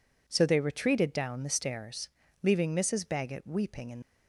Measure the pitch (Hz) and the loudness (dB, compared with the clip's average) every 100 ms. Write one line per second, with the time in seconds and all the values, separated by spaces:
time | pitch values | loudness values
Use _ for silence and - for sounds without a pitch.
0 | _ _ _ - 160 156 147 - 247 269 | _ _ _ 2 6 6 2 0 0 2
1 | 156 147 131 123 143 - 139 117 110 - | 2 0 -4 -6 -4 -2 -4 -8 -10 -12
2 | - _ _ _ 190 190 165 160 190 220 | -12 _ _ _ 2 4 2 0 0 -2
3 | 175 147 131 139 - 175 208 - 120 120 | -2 -4 -4 -8 -6 -4 -4 -6 -12 -12
4 | - _ | -16 _